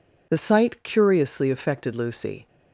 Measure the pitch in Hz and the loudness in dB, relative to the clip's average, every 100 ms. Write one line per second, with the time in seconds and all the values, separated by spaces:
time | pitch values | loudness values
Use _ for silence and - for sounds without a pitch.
0 | _ _ _ 160 - 214 233 - - 220 | _ _ _ -4 2 2 2 -2 -2 2
1 | 202 185 139 - 135 131 - 139 127 117 | 4 4 0 -2 -2 -2 -4 -4 -6 -4
2 | 117 113 104 101 _ _ _ | -6 -6 -8 -10 _ _ _